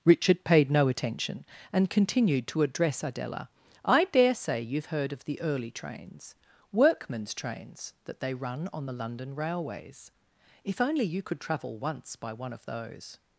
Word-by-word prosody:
Richard 175 Hz, +2 st, +7 dB
paid 155 Hz, -4 st, +7 dB
no 145 Hz, -2 st, +6 dB
attention 125 Hz, -2 st, -3 dB, 0.3 s
and 190 Hz, 0 st, +3 dB
continued 200 Hz, -, +3 dB
to 160 Hz, -, -1 dB
address 150 Hz, +1 st, +1 dB
Adela. -, -, -6 dB, 0.4 s
'I 335 Hz, -, +7 dB
dare 255 Hz, -8 st, +6 dB
say 115 Hz, -, -2 dB
you've 140 Hz, +6 st, -4 dB
heard 145 Hz, -3 st, -2 dB
of 140 Hz, -, -13 dB
the 145 Hz, -, -5 dB
early 140 Hz, -8 st, -2 dB
trains -, -, -12 dB, 0.4 s
workmen's 195 Hz, -, +3 dB
trains -, -, -9 dB
that -, -, -11 dB
they 130 Hz, 0 st, -3 dB
run 130 Hz, +7 st, -6 dB
on 150 Hz, -3 st, -7 dB
the 130 Hz, -, -6 dB
London 125 Hz, +3 st, -8 dB
railways. 160 Hz, +1 st, -6 dB, 0.5 s
If 195 Hz, +5 st, -2 dB
only 280 Hz, 0 st, +2 dB
you 190 Hz, 0 st, -3 dB
could 175 Hz, -, -6 dB
travel 145 Hz, -8 st, -5 dB
once 145 Hz, +3 st, -6 dB
by 110 Hz, -1 st, -9 dB
one 125 Hz, +1 st, -9 dB
of -, -, -16 dB
those! 115 Hz, 0 st, -10 dB
150 Hz, 165 wpm, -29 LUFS, 125-185 Hz, 0.5 s, Richard